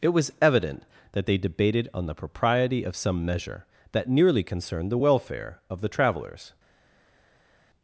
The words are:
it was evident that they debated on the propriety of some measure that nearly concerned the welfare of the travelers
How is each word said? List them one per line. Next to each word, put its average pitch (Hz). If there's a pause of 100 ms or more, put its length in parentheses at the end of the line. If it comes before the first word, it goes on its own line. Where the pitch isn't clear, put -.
it 165
was 170
evident 110 (260)
that 98
they 98
debated 104
on 90
the 76
propriety 123
of 92
some 90
measure 87 (240)
that 110
nearly 143
concerned 87
the 120
welfare 120 (100)
of 92
the 107
travelers 82 (1300)